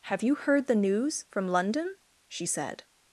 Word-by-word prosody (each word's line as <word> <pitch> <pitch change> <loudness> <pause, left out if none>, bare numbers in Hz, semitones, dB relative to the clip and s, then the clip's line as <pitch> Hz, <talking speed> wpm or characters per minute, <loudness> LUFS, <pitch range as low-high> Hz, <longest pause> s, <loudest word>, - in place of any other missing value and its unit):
"Have 195 0 -3
you 255 +5 +4
heard 285 -2 +2
the 255 -2 +3
news 210 +9 +1
from 200 -2 -2
London.''" 215 - 0 0.3
she - - -7
said. - - -2
230 Hz, 175 wpm, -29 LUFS, 195-285 Hz, 0.3 s, you